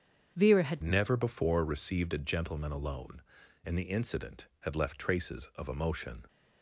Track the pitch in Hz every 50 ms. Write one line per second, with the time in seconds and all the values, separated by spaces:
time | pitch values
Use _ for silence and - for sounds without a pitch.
0 | _ _ _ _ _ _ _ 170 202 214 208 190 165 135 165 147 78 80 90 98
1 | 104 - 127 120 120 120 - - 82 82 82 85 80 73 73 - - - 92 87
2 | 87 85 80 76 71 - - 85 82 - 80 76 76 73 73 71 71 73 69 64
3 | 64 - - 65 - _ - - - - - _ - - 85 90 87 85 92 110
4 | 120 - - 65 64 58 - - - _ _ _ - 82 71 78 76 71 - -
5 | - - 92 87 - - 62 - - - _ - - - 64 71 78 80 78 -
6 | - - 62 60 - - _ _ _ _ _ _